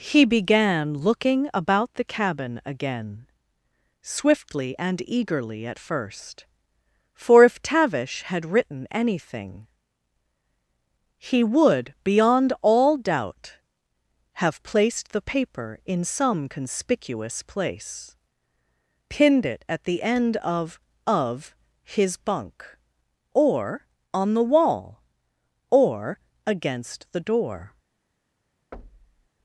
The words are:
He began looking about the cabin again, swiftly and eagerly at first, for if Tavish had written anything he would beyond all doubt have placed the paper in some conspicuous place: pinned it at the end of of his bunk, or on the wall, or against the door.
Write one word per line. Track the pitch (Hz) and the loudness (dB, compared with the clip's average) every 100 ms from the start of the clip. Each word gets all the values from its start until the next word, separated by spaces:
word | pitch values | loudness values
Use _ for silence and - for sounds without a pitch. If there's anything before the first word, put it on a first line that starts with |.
He | - 302 | 4 4
began | 247 226 185 214 214 165 151 | 6 4 4 4 4 0 -2
looking | 147 170 233 262 262 285 | -2 -2 0 0 0 -2
about | 196 165 196 247 | -4 0 0 0
the | - | -6
cabin | 240 - 196 147 127 120 | -8 -4 -4 -4 -8 -8
again, | - 135 139 120 110 104 127 _ _ _ _ _ _ _ | -10 -8 -6 -6 -8 -12 -18 _ _ _ _ _ _ _
swiftly | - - 294 302 - 147 127 - | -12 0 2 2 0 -6 -6 -4
and | 180 185 | -4 -4
eagerly | - 240 220 156 113 110 117 | -4 -4 -2 -4 -6 -8 -10
at | - | -12
first, | - 156 101 - - - _ _ _ _ _ _ _ | -6 -6 -6 -12 -20 -20 _ _ _ _ _ _ _
for | _ - 240 | _ 6 10
if | 240 - | 10 6
Tavish | - 320 302 147 127 - | -2 0 2 0 -6 -10
had | - 175 160 | -6 -6 -2
written | 208 - 139 131 | -2 -2 -10 -8
anything | 214 233 180 - 120 98 98 110 _ _ _ _ _ _ _ _ _ _ _ _ _ _ _ | -4 -2 -4 -8 -12 -12 -16 -20 _ _ _ _ _ _ _ _ _ _ _ _ _ _ _
he | - 247 | -2 2
would | 226 269 294 135 123 _ | 2 4 4 4 -2 _
beyond | 190 208 220 254 262 - | 0 4 4 4 2 2
all | 208 226 269 302 | 2 4 4 2
doubt | 202 151 98 - - - _ _ _ _ _ _ _ | 0 -2 -4 -10 -20 -20 _ _ _ _ _ _ _
have | - 170 - | -2 -2 -2
placed | - 214 220 - - | -2 0 0 -2 -8
the | 208 | -8
paper | - 277 254 - 113 110 | -4 -4 -4 -8 -12 -12
in | - 180 | -6 -4
some | 175 - 262 185 139 | -4 -2 -2 -2 -6
conspicuous | - 131 - - - - 113 110 - | -8 -8 -10 -4 -4 -4 -8 -8 -12
place: | - 202 165 101 - - - _ _ _ _ _ _ _ _ _ _ | -10 -6 -6 -8 -16 -16 -18 _ _ _ _ _ _ _ _ _ _
pinned | - 294 269 156 | 4 4 4 0
it | 110 - | -8 -8
at | 165 | -6
the | - 175 | -4 -4
end | 214 247 233 220 | -2 -2 -2 -2
of | - 170 165 - _ _ - | -4 -4 -6 -12 _ _ -2
of | 196 123 123 - _ _ _ | 0 0 -4 -12 _ _ _
his | - - 190 180 | -8 -2 -2 -2
bunk, | - 180 95 _ - - _ _ _ _ _ | -4 -4 -6 _ -20 -20 _ _ _ _ _
or | 247 294 143 101 226 _ _ _ | 2 2 2 -4 -8 _ _ _
on | 190 196 | -2 0
the | 220 | 0
wall, | 233 302 320 107 95 104 _ _ _ _ _ _ _ | 4 4 4 0 -8 -20 _ _ _ _ _ _ _
or | 269 226 107 110 196 _ _ | 4 4 0 -8 -10 _ _
against | - 196 147 123 120 - - | -4 -2 -4 -6 -10 -16 -10
the | 175 | -8
door. | 170 233 156 92 92 _ _ _ _ _ _ _ _ _ _ - - - _ _ _ _ | -2 -2 -2 -8 -14 _ _ _ _ _ _ _ _ _ _ -20 -20 -20 _ _ _ _